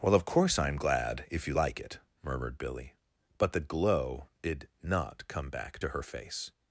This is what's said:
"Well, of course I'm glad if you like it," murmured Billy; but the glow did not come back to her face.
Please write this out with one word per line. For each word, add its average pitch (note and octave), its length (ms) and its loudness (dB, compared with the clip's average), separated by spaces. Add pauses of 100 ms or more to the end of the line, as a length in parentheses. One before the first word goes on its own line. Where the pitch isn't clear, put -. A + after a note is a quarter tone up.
"Well, G2 140 8
of F2 100 6
course F3+ 320 4
I'm C#2+ 200 2
glad B1 520 0
if E2 180 -4
you C#2+ 60 -2
like C#2+ 280 0
it," - 200 -12 (240)
murmured B1+ 340 -4
Billy; B1+ 380 -8 (420)
but F#2+ 160 2
the F2+ 60 0
glow C#2+ 680 0 (120)
did D#2+ 280 -4 (120)
not E2+ 460 -2
come C#2 220 -6
back B1 300 -8
to D2 100 -4
her C#2 140 -4
face. - 480 -10 (200)